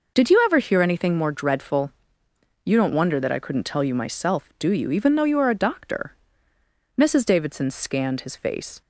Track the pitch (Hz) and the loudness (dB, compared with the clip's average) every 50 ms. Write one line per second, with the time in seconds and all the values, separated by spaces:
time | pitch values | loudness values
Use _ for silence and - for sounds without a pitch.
0 | _ _ _ 254 254 - 359 466 480 427 349 285 - - 196 185 175 175 175 170 | _ _ _ 2 4 6 6 6 6 4 4 2 2 2 2 2 4 2 0 0
1 | - 175 175 165 156 151 147 - - 143 139 135 - - 147 143 139 143 _ _ | 0 0 0 0 0 -2 -4 -2 0 0 0 0 -2 -2 -2 -2 -2 -4 _ _
2 | _ _ _ _ _ _ _ _ _ _ _ _ _ - 208 233 208 156 147 151 | _ _ _ _ _ _ _ _ _ _ _ _ _ 0 2 2 2 2 2 0
3 | 170 180 151 139 127 131 131 131 - - 143 127 - - - 147 143 139 127 123 | 2 2 0 0 -2 -2 -2 -4 -4 -4 -4 -4 -4 -2 -2 -2 0 0 -2 -2
4 | 113 - - - - 170 190 151 _ _ _ _ - 160 208 160 110 - 143 202 | -4 -6 -8 -4 -2 -2 -2 -2 _ _ _ _ -2 -2 0 0 -2 -2 -2 0
5 | 220 277 294 302 302 294 294 285 277 254 226 196 190 233 339 - - - - - | 0 0 0 2 0 0 0 0 0 0 0 0 -2 -4 -4 -6 -10 -8 -8 -6
6 | - - _ _ _ _ _ _ _ _ _ _ _ _ _ _ _ _ _ - | -6 -10 _ _ _ _ _ _ _ _ _ _ _ _ _ _ _ _ _ 0
7 | 285 311 - 285 233 - 190 170 151 147 - - 139 131 - - - - - 135 | 2 2 2 0 2 2 0 2 0 -4 -4 -4 -4 -4 -4 -6 -8 -6 -4 -4
8 | 131 131 131 127 - - - - - - - - - - - - _ | -2 -2 -4 -6 -8 -12 -16 -6 -6 -6 -6 -6 -10 -12 -18 -20 _